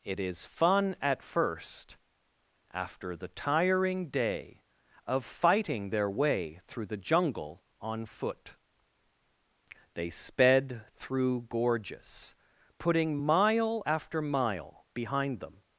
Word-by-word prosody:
It 95 - -5
is 90 -2 -4
fun 190 +3 +3
at 140 -2 +1
first - - -3 0.7
after 90 -2 -6
the 90 +1 -10
tiring 185 - +1
day - - -2 0.4
of 130 +1 -1
fighting 170 - +2
their 105 -1 +1
way 95 - 0
through 110 -3 -7
the 105 +2 -6
jungle 125 - 0 0.2
on 110 +1 -5
foot. - - -8 1.4
They 85 0 -4
sped 125 +4 +4
through 130 -2 -1
gorges, 115 -3 -3 0.4
putting 160 -3 +2
mile 215 +9 +3
after 155 +1 -1
mile 125 - -2
behind 135 +1 -2
them. 95 +1 -14
130 Hz, 105 wpm, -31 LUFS, 105-165 Hz, 1.4 s, sped